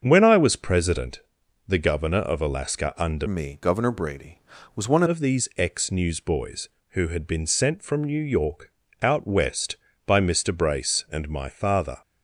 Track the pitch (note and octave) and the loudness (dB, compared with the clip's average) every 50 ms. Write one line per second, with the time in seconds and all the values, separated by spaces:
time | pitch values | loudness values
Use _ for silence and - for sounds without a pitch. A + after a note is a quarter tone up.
0 | - B2 D#3 F#3+ A3 A3+ A3 G3 D#3 A#2+ - - - - F#2 F2+ E2+ F2+ E2 - | 4 6 6 8 8 8 8 6 6 4 2 0 -2 0 2 2 2 2 0 -2
1 | B1 B1 - - _ _ _ _ _ _ _ _ _ - F#2+ F2+ D2+ D#2+ D2+ D2 | -2 -8 -12 -16 _ _ _ _ _ _ _ _ _ -2 -2 2 2 2 2 2
2 | D#2 D#2 E2+ G#2 F#2+ - D#2 D2 D#2 D2 C#2 C2 C2+ - - - D#2 C#2+ - - | 0 0 0 0 0 -2 -2 -2 -2 -2 -2 -4 -6 -6 -6 -4 -4 -6 -2 -2
3 | E2+ E2 D#2+ D2 - - G2 F2 D2+ C#2 C#2+ - - F2+ F#2 G#2 A#2 B2 A#2 G#2 | -2 -2 -2 -4 -4 -4 -4 -4 -6 -6 -10 -2 0 0 2 2 0 -2 -2 -2
4 | E2+ D2 C#2 C#2 - D2+ - _ _ _ - - - - _ A2+ G2+ A#2+ D3 D#3+ | -6 -6 -6 -10 -16 -20 -20 _ _ _ -20 -20 -20 -12 _ -8 0 2 4 4
5 | F3 E3 F3 E3 D3 C3 C3+ B2+ - - _ - F2+ F2 _ - - - F#2+ F2+ | 4 2 0 0 0 0 0 0 -2 -4 _ -2 -2 -2 _ -6 -6 -2 0 0
6 | F2+ E2+ D#2+ - _ - E2 C#2 A#1+ - - - - - _ _ _ _ - F#2 | 0 0 -2 -4 _ -2 -2 -2 -4 -8 -12 -14 -14 -14 _ _ _ _ -4 -4
7 | F2 D#2 E2+ E2+ D2+ - E2 D#2+ D#2+ D#2 - - B2+ C#3 E3 - - - D3 D3 | -2 -2 -4 -6 -4 -4 -4 -4 -2 -2 -2 0 0 0 -2 -4 -6 -6 -4 -4
8 | D3+ C#3+ D3 D3+ D3+ C#3+ B2 E2+ D2+ D2+ - _ - _ _ _ _ _ _ _ | -4 -4 -4 -4 -4 0 0 0 0 0 -4 _ -20 _ _ _ _ _ _ _
9 | - A#2+ D3 D3 - G#2 G2 G2 D2+ B1+ - - - - - _ _ _ _ _ | 0 0 0 0 -2 0 0 2 2 0 -2 -6 -8 -8 -10 _ _ _ _ _
10 | _ - G2+ G2+ G2 F2 E2 - - - F2+ E2 E2 D#2 D2 C2+ C2+ - - - | _ 2 4 4 4 2 0 0 -2 -2 -2 0 0 0 0 -2 -4 -2 -4 -4
11 | - _ - D#2 D2+ D2 D2+ C#2+ C#2 C2 - - - G2+ G2+ G2 D#2 C#2 B1+ - | -4 _ -8 -6 -6 -6 -6 -8 -8 -10 -10 -6 -2 0 0 0 0 -2 -10 -14
12 | _ _ _ _ | _ _ _ _